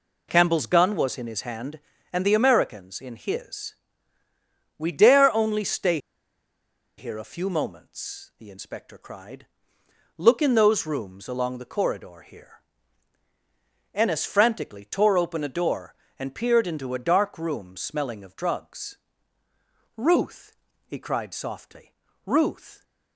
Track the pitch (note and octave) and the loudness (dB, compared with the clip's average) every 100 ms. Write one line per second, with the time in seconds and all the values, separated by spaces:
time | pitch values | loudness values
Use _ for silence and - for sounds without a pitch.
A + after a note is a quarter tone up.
0 | _ _ _ E3+ F3 D#3+ A2+ F3 F#3 G3+ | _ _ _ 2 4 2 2 2 4 0
1 | C3+ - A#2 A2 B2+ A2+ C3 D3+ _ _ | -2 -2 -8 -8 -8 -8 -8 -10 _ _
2 | _ F#3 F#3 G#3+ C4 A3+ C#3 G#2 F#2 - | _ -2 2 4 4 4 2 -6 -14 -12
3 | C3 A2+ - C#3+ D#2 - - _ _ _ | -12 -8 -4 -4 -6 -14 -16 _ _ _
4 | _ _ _ _ _ _ _ _ D#3+ D3 | _ _ _ _ _ _ _ _ -6 6
5 | G#3+ C#4 C#4 A3 A3 G#3+ G3+ - F#3 E3 | 8 8 6 4 0 -2 -4 -2 0 -2
6 | _ _ _ _ _ _ _ _ _ - | _ _ _ _ _ _ _ _ _ -12
7 | B2 G#2+ G#2 - F#3+ E3+ B2 E2+ _ - | -10 -8 -10 -6 -4 -2 -4 -8 _ -14
8 | - - - _ G#2+ F#2+ - G#2+ _ G#2 | -14 -14 -18 _ -18 -16 -14 -14 _ -20
9 | - G2+ F#2+ C3 - _ _ _ _ _ | -16 -16 -14 -18 -20 _ _ _ _ _
10 | _ - F#3+ B3+ D4 A#3 G#3+ A3 D#3 C#3+ | _ 4 4 4 2 6 6 4 -2 -4
11 | G2 F#2+ A2+ B2+ B2 B2+ A#2+ - F3 G#2 | -4 -12 -8 -4 -4 -4 -8 -2 -2 -2
12 | F#2+ F2 - F2+ - - _ _ _ _ | -10 -18 -18 -20 -20 -20 _ _ _ _
13 | _ _ _ _ _ _ _ _ _ - | _ _ _ _ _ _ _ _ _ 0
14 | A3 D#3 - G3 A#3 - D3 G2+ G2+ - | 0 0 0 4 4 2 -10 -12 -10 2
15 | G#3 F#3+ F3 D#3+ D3 E3+ E3+ G#2 F2 _ | 4 4 0 -2 -4 -2 0 -2 -6 _
16 | _ _ C3+ - A#3+ A#3 F#3 D#3 C3 B2+ | _ _ -10 -4 2 2 2 -6 -4 -4
17 | B2 F3+ G3+ - E3 C3 F2+ F#2+ - D3+ | 2 2 2 -4 -4 -4 -8 -12 -8 -4
18 | C#3 G#2+ G2 - F3+ A#2+ _ - - - | -4 -8 -14 -6 -4 -4 _ -16 -16 -16
19 | _ _ _ _ _ _ _ _ _ - | _ _ _ _ _ _ _ _ _ -2
20 | C4 E4+ C#3+ - - _ _ _ _ C3+ | 2 2 0 -10 -20 _ _ _ _ -12
21 | - B2+ G#2+ - B2+ G#2 - D#2+ _ _ | -4 -6 -4 -8 -8 -10 -14 -20 _ _
22 | _ _ - C4+ B3 - - - _ _ | _ _ -2 0 0 -4 -20 -20 _ _
23 | _ | _